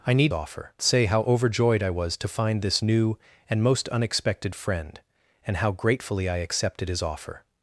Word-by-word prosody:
I 125 - +3
need 145 +4 +5
offer - - -7
say 125 -3 +5
how 110 +3 +2
overjoyed 120 -3 +3
I 95 - 0
was 85 0 -3
to 105 - -5
find 110 -2 -1
this 100 +1 +1
new 110 0 +2 0.3
and 110 -1 0
most 130 0 +2
unexpected 110 -4 -1
friend, 85 -8 -5 0.5
and - - -2
how 110 -2 +1
gratefully 100 -2 -1
I 90 - -2
accepted 90 +2 -2
his 90 -1 -2
offer. 80 -3 -7
110 Hz, 180 wpm, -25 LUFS, 95-115 Hz, 0.5 s, need